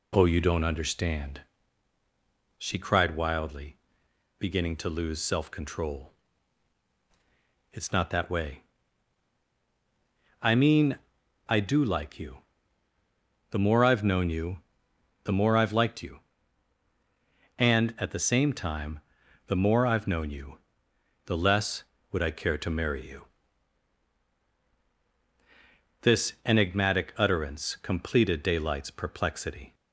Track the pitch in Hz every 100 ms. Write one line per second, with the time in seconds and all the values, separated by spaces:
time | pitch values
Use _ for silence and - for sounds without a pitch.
0 | _ 104 87 85 85 85 80 78 78 -
1 | 85 78 69 71 - _ _ _ _ _
2 | _ _ _ _ _ _ - 95 - 98
3 | 85 80 82 80 76 71 73 - _ _
4 | _ _ _ _ 98 92 85 82 90 80
5 | 82 80 - 85 78 - 71 - 80 69
6 | 65 _ _ _ _ _ _ _ _ _
7 | _ _ _ _ _ _ _ - - 95
8 | 87 87 85 85 78 73 _ _ _ _
9 | _ _ _ _ _ _ _ _ _ _
10 | _ _ _ _ 117 117 147 151 147 -
11 | _ _ _ _ - 110 98 147 127 82
12 | 73 - 78 - _ _ _ _ _ _
13 | _ _ _ _ _ 101 101 113 123 117
14 | 104 92 87 82 82 92 _ _ _ _
15 | _ _ - 95 107 110 110 107 117 -
16 | 76 - _ _ _ _ _ _ _ _
17 | _ _ _ _ _ - 120 113 113 -
18 | 101 87 - 123 147 - 82 76 76 78
19 | _ _ _ _ _ 92 101 117 123 113
20 | 98 85 78 71 71 - _ _ _ _
21 | _ _ - 85 92 101 - - - _
22 | _ 92 82 80 90 76 87 80 78 69
23 | 67 - - _ _ _ _ _ _ _
24 | _ _ _ _ _ _ _ _ _ _
25 | _ _ _ _ _ - - _ _ _
26 | 120 110 - - - 110 95 95 98 92
27 | 87 - 104 87 71 73 - - - 87
28 | - 123 98 82 92 85 78 71 - -
29 | 90 - - - 85 - - _ _